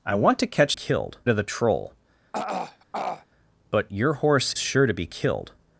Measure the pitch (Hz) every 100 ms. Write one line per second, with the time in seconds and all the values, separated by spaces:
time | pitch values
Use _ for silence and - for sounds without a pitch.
0 | - 101 160 254 247 - 147 - - 123
1 | 50 - 123 107 101 - 117 73 50 _
2 | _ _ _ 214 208 190 175 _ _ -
3 | 185 170 _ _ _ _ _ 107 - 98
4 | 131 143 151 143 - - - 131 135 98
5 | 82 - 135 58 50 _ _